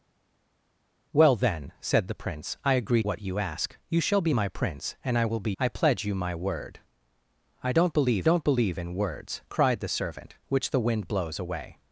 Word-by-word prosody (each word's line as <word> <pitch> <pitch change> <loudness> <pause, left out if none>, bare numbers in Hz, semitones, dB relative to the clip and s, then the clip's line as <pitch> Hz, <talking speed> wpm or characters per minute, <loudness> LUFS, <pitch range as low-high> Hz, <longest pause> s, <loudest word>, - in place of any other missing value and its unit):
"Well 150 -3 +8
then," 80 - -1
said - - +2
the - - -5
prince, 75 0 -6
"I 135 -1 +4
agree 120 -2 +2
what 105 +1 -3
you 95 0 -4
ask. 90 -5 -3
You 170 0 +2
shall 200 +2 +3
be 165 -3 +2
my 105 -6 +2
prince 95 - -4
and 125 -2 +1
I 115 - +3
will 115 -1 -2
be. 105 - -1
I 125 - +2
pledge 130 -2 +1
you 105 -1 -1
my 90 -2 -3
word." 95 +3 -5 0.9
"I 125 - +1
don't 170 +3 +3
believe 125 -6 +3
don't 165 0 +3
believe 120 - +2
in 85 0 -5
words," 95 -6 -4
cried - - +3
the - - -4
servant, - - -4
"which 135 -1 +1
the 130 - +2
wind 115 -2 0
blows 90 -8 -2
away. 85 -6 -6
110 Hz, 195 wpm, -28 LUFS, 90-130 Hz, 0.9 s, Well